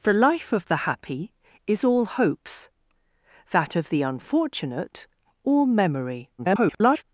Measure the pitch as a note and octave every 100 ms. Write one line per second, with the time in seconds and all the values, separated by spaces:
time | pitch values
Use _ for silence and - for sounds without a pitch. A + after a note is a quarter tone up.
0 | G#3+ G#3 C4 E4 - G#3 - D#3+ - -
1 | - C3+ F#3+ _ _ _ - G#3 B3+ B3
2 | A3+ - G3 C#3 - - - _ _ _
3 | _ _ _ _ _ F3+ D3+ E3+ D3+ D3+
4 | C3+ C3 - D#4 D#4 - C#3 B2 - -
5 | - _ _ _ C4+ C#4+ C4+ A3 F#3 C3+
6 | B2+ B2 B2+ - B2 G#3 G3 - A3+ D4+
7 | -